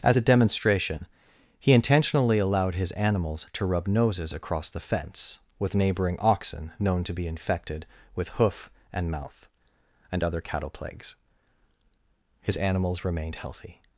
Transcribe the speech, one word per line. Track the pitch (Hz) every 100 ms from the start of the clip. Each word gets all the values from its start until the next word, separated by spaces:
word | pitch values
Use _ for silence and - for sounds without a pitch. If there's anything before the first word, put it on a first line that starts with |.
As | -
a | 123
demonstration | 120 123 113 - 110 98 - 80 87 _ _ _ _ _
he | -
intentionally | 123 - 143 151 147 120 110
allowed | 98 98 92
his | 87 90
animals | - 107 101 80 80 -
to | -
rub | 92 87 92
noses | 107 117 92 80
across | 78 - 80 -
the | -
fence | - - - - - - _ _
with | 98
neighboring | 101 98 92 90 87
oxen | 107 101 - 78 78 -
known | 101 90
to | 87
be | 87 85
infected | 80 - 87 - 78 - - -
with | - 85
hoof | - 110 - - _ _
and | 95 85
mouth | 78 67 _ _ _ _ _ _ _ _
and | 90
other | 82 82
cattle | - 73 -
plagues. | - - 85 - - _ _ _ _ _ _ _ _ _ _ _ _
His | - -
animals | 95 92 90 87
remained | 92 82 80
healthy. | 80 69 - 87 - _